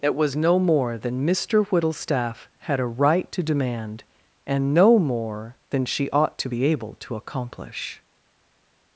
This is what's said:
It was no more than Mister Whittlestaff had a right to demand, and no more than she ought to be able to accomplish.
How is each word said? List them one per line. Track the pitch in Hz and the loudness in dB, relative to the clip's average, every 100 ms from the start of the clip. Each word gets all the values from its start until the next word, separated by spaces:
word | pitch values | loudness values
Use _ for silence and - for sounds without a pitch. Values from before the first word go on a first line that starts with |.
It | 143 | 0
was | 139 151 | 0 0
no | 139 165 180 | 2 2 4
more | 185 151 123 117 | 4 2 2 -2
than | 120 127 | -4 -2
Mister | 147 185 - 214 | 0 -2 2 0
Whittlestaff | 202 175 160 156 - 135 120 110 - _ | 2 0 0 -4 -2 -2 -2 -6 -18 _
had | - 135 | -4 -2
a | 123 | -2
right | 117 143 175 - | 2 2 2 0
to | - | -6
demand, | 156 147 127 117 110 110 - _ _ _ - | -2 0 0 -2 -6 -10 -14 _ _ _ -4
and | 139 135 | 0 2
no | 151 208 233 | 6 6 6
more | 156 117 113 107 113 - _ | 2 -2 -4 -6 -10 -16 _
than | 135 | -2
she | 127 - 139 | -2 -2 0
ought | 143 156 - | 2 0 -2
to | 131 | -6
be | 120 139 | 0 0
able | 147 104 101 | 0 -4 -12
to | - 110 | -8 -8
accomplish. | - 139 123 - 69 - - - _ _ _ _ _ _ _ _ _ | -6 -6 -6 -10 -12 -10 -12 -14 _ _ _ _ _ _ _ _ _